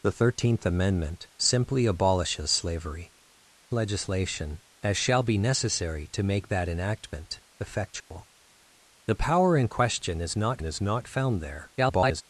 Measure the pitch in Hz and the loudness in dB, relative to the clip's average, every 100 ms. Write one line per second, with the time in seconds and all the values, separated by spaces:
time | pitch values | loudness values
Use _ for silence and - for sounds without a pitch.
0 | 107 - 120 - 120 113 - 87 95 92 | -2 2 2 4 2 2 2 2 2 2
1 | 78 85 - - - 123 123 135 117 85 | -2 -6 -14 -2 2 2 2 2 2 4
2 | 95 92 85 - 76 - 87 82 80 80 | 4 4 0 -2 -2 -2 -2 -4 -6 -10
3 | 85 _ _ _ _ _ _ 120 107 101 | -14 _ _ _ _ _ _ -2 -2 -4
4 | - 95 92 - 78 78 _ _ 104 98 | -2 -2 -2 -4 -8 -8 _ _ -2 0
5 | - 127 120 104 110 131 113 - 85 78 | 2 2 2 2 2 0 0 -2 -4 -4
6 | 76 - 98 101 - 98 87 85 95 110 | -6 -2 0 0 0 -2 -2 -2 -2 -4
7 | - 80 - - _ _ 107 - 101 - | -8 -12 -12 -16 _ _ -6 -6 -6 -10
8 | _ 85 - _ _ _ _ _ _ _ | _ -18 -18 _ _ _ _ _ _ _
9 | - 107 131 175 185 156 120 - 120 - | -4 -2 2 4 6 4 2 2 0 0
10 | - 85 85 107 110 131 - - 98 113 | -4 -4 -2 0 -2 -2 -6 -2 -2 -2
11 | - 135 135 101 76 76 - - 131 95 | -2 -2 0 -2 -4 -10 -10 0 2 4
12 | 90 - | 2 0